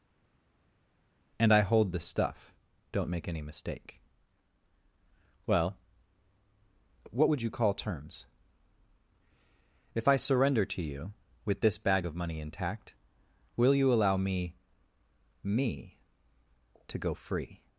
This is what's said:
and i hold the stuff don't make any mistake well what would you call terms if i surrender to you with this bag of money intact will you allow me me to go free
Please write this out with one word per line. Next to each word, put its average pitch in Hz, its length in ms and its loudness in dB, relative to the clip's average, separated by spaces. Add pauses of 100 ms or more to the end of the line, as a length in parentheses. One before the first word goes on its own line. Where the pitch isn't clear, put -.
(1400)
and 113 140 6
i 107 100 6
hold 104 300 2
the 85 80 -4
stuff - 540 -4 (380)
don't 92 180 -2
make 87 180 -4
any 82 140 -6
mistake - 600 -10 (1400)
well 92 300 2 (1300)
what 139 180 2
would 147 140 0
you 113 80 -2
call 107 240 2
terms 78 520 -8 (1700)
if 113 140 2
i 139 80 4
surrender 131 480 2
to - 160 -8
you 76 320 -6 (320)
with 101 160 0
this 110 160 4
bag 95 280 0
of 80 120 -4
money 85 240 -4
intact 87 560 -8 (600)
will 131 200 4
you 135 180 4
allow 98 240 2
me 92 380 -2 (880)
me 101 560 -4 (880)
to - 100 -10
go 85 160 -2
free - 480 -6 (160)